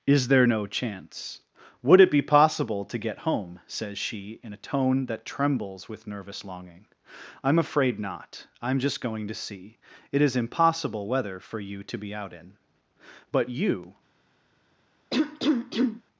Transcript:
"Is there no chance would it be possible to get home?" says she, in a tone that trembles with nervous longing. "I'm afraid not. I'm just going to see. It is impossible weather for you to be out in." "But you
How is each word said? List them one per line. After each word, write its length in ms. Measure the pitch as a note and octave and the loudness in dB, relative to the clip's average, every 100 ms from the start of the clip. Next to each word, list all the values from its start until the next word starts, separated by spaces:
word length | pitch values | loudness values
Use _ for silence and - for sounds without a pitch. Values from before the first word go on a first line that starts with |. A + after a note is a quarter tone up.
| - | 4
"Is 200 | C#3+ B2 | 4 6
there 200 | C3 B2 | 6 6
no 200 | A2 G2+ | 4 -2
chance 760 | - A#2 F#2+ D#2 - - - _ _ - _ | -6 -6 -8 -14 -14 -14 -16 _ _ -20 _
would 200 | B2 F#3 | 6 8
it 100 | F#3 | 8
be 100 | D3 | 6
possible 640 | C3+ D3 D3+ - A#2 G2+ | 6 6 6 4 -2 -2
to 140 | G2 A#2 | -4 -4
get 220 | G#2+ G2+ | -4 -4
home?" 400 | E3 C#3 F2+ F2 - | -2 -2 -4 -12 -12
says 320 | - G#2 G2+ | -10 -8 -6
she, 420 | - G#2 G2 A2 | -8 -8 -12 -14
in 80 | A2+ | -14
a 80 | G#2 | -14
tone 480 | - C#3 C3 C3 B2 | -4 0 2 2 -2
that 200 | A2+ - | -6 -8
trembles 640 | - C#3+ C3 G2+ F#2+ - | -2 0 0 -2 -10 -12
with 180 | G#2+ G#2 | -10 -8
nervous 360 | G2+ F#2+ - | -10 -10 -12
longing. 420 | G2+ F#2 F2+ E2+ - _ _ - - - | -10 -12 -12 -18 -20 _ _ -20 -20 -4
"I'm 160 | C3+ E3 | 2 2
afraid 400 | D#3 D3 C3 G#2 | 2 2 2 0
not. 480 | G#2 E2+ - - - _ | -6 -8 -14 -20 -20 _
I'm 160 | A#2+ C3+ | -2 0
just 220 | C3+ - | 0 -2
going 260 | A#2+ A2 G#2 | -6 -4 -6
to 80 | |
see. 420 | A2 - G2 G2 _ - - _ | -8 -10 -12 -14 _ -20 -20 _
It 120 | C#3+ | 2
is 120 | D3 | 2
impossible 720 | B2 A#2 - E3 D#3+ B2+ G#2 G2+ | 2 -2 2 2 2 -6 -6 -2
weather 320 | C3 G#2+ F#2 | -2 -2 -8
for 200 | - A2 | -10 -10
you 240 | G2+ G2 | -8 -10
to 160 | G2 A2 | -8 -10
be 160 | G2+ | -8
out 180 | G#2 G2 | -10 -10
in." 200 | E2+ F2 G#2 _ _ _ _ - - _ | -14 -20 -20 _ _ _ _ -20 -20 _
"But 160 | C3+ B2 | -2 0
you 460 | B2 G3+ G2+ F2 _ _ _ _ _ _ _ _ _ _ _ _ A#3 D4+ - C4 A#3+ - G#3 B3 - _ | -2 0 -2 -6 _ _ _ _ _ _ _ _ _ _ _ _ 0 0 0 0 0 -2 0 0 -2 _